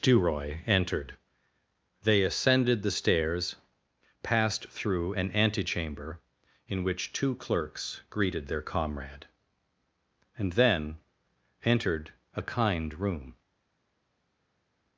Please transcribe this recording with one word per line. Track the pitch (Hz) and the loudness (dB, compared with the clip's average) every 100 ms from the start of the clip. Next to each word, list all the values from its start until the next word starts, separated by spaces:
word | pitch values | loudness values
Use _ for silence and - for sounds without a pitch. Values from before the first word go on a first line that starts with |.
Duroy | 131 120 87 76 73 78 | 6 6 4 0 -4 -6
entered; | 92 95 90 82 69 - _ _ _ _ _ _ _ _ | 2 2 2 -2 -4 -16 _ _ _ _ _ _ _ _
they | 110 104 | 2 4
ascended | 92 - 135 131 123 117 | 4 2 4 4 4 2
the | 98 | 0
stairs, | - - 85 80 87 90 - _ _ _ _ _ _ | 0 2 2 2 -2 -6 -10 _ _ _ _ _ _
passed | - 113 110 - - | -2 0 0 -2 -10
through | - 107 90 85 | -6 -2 -2 -2
an | 98 92 | -2 -2
antechamber | 107 107 104 90 87 80 73 76 78 _ _ _ _ - | 0 0 0 -4 -4 -4 -6 -10 -12 _ _ _ _ -6
in | 95 | -2
which | 90 90 - | -2 -2 -6
two | - 139 | -2 -2
clerks | 123 - 95 78 - - - - | -4 0 0 0 -8 -12 -12 -10
greeted | 104 98 82 71 | -2 0 -2 -4
their | 78 | -6
comrade, | - 92 78 71 69 69 - _ _ _ _ _ _ _ _ _ _ | -2 -2 -2 -4 -8 -14 -20 _ _ _ _ _ _ _ _ _ _
and | - 98 | -4 -2
then | 90 123 85 76 78 _ _ _ _ _ _ | 4 4 4 -2 -8 _ _ _ _ _ _
entered | 117 120 98 80 78 _ _ | 2 2 2 -2 -6 _ _
a | - | -8
kind | - - 110 85 78 76 | -6 0 0 0 -4 -2
room. | 101 82 65 - _ _ _ _ _ _ _ _ _ _ _ _ _ _ _ | -2 -2 -8 -18 _ _ _ _ _ _ _ _ _ _ _ _ _ _ _